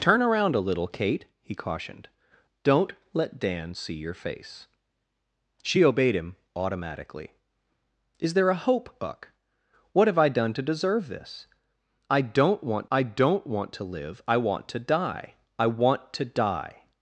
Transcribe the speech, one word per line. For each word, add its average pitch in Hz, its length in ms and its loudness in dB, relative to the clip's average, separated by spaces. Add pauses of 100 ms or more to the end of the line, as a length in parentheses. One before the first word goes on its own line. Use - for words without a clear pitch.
"Turn 220 220 4
around 214 320 2
a 98 100 0
little, 87 220 -2
Kate," 113 380 -4 (180)
he - 100 -10
cautioned. - 560 -10 (540)
"Don't 143 300 4 (200)
let - 240 -4
Dan 87 380 -4
see - 180 -10
your 80 220 -8
face." - 500 -12 (960)
She - 240 4
obeyed 127 300 4
him 85 220 -6 (180)
automatically. 87 800 -6 (840)
"Is 165 160 -4
there 185 160 4
a 185 140 -2
hope, 254 360 0
Buck? - 340 -10 (600)
What 214 160 6
have 175 100 2
I 151 120 6
done 113 240 0
to 135 80 -4
deserve 160 480 -2
this? - 380 -14 (600)
I 139 120 4
don't 139 420 2
want 107 280 -2
I 135 120 2
don't 131 440 2
want 104 260 -4
to 104 120 -10
live; 85 420 -10
I 117 80 4
want 110 340 0
to 120 100 -8
die! 139 560 -4 (220)
I 117 100 2
want 120 480 2
to - 100 -4
die!" 104 580 -2 (200)